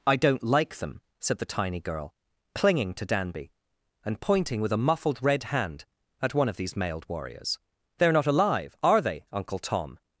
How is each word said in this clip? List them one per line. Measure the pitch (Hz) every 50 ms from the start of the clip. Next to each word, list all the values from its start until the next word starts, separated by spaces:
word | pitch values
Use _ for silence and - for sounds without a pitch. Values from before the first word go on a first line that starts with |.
| _
"I | 135 135
don't | 127 - 143 135 - -
like | 113 127 147 160 _ -
them," | - - 76 - - _ _ _ _
said | - - 120
the | - - - -
tiny | - 98 92 87 87
girl, | - 90 80 78 73 73 _ _ _ _ _ _ _ _ _
clinging | - - 202 180 151 107 92 90
to | - 110
Danby, | - 113 98 92 90 82 78 69 - _ _ _ _ _ _ _ _ _ _ _
and | 107 110 -
pointing | - - 202 190 180 - 127 107
with | 107 101
a | 107 107 123
muffled | 151 165 - - 156 131 -
red | 127 143 143 135 127
hand | - 147 131 107 87 73 71 - _ _ _ _ _ _ _
at | - 127 -
one | 143 139 117
of | 92
these | - 92 90 -
mailed | 101 92 87 78 82 -
warriors. | - 87 78 69 64 58 - - - - - _ _ _ _ _ _ _ _
"They're | 175 170 160
not | 156 123
alive, | 147 143 156 202 208 147 98 76 69 _ _
are | - 165 208 220
they, | 151 107 80 73 _ _
Uncle | - 101 95 - 98 92
Tom?" | - - 107 95 78 69 60 - _ _ _ _